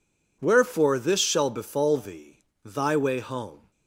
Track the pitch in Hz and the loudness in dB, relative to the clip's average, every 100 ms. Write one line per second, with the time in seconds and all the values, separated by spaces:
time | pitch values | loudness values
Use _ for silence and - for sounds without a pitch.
0 | _ _ _ _ 135 240 - 165 147 135 | _ _ _ _ 4 4 4 2 2 2
1 | 123 190 - 165 139 117 - 143 147 147 | 0 0 0 0 0 -4 -6 -2 0 0
2 | 101 82 73 _ _ _ 107 101 143 151 | -4 -16 -20 _ _ _ -12 -4 0 0
3 | 135 127 117 127 104 73 _ _ | 0 -2 -6 -10 -10 -16 _ _